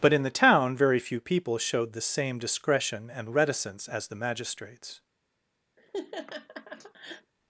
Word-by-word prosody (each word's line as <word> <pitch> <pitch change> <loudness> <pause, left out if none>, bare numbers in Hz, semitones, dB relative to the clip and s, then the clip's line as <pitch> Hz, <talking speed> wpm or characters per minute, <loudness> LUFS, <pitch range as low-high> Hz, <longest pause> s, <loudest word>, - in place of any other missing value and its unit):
But 150 0 +7
in 145 -2 +3
the 135 - -2
town 130 - +7
very 130 -2 +4
few 120 0 -6
people 150 -6 -2
showed 115 0 -1
the 115 - -9
same 130 -3 -2
discretion 120 -2 -1
and 115 -2 -10
reticence 130 -9 0
as 110 -3 -6
the 110 - -13
magistrates. 120 +2 -8
120 Hz, 130 wpm, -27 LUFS, 115-140 Hz, -, But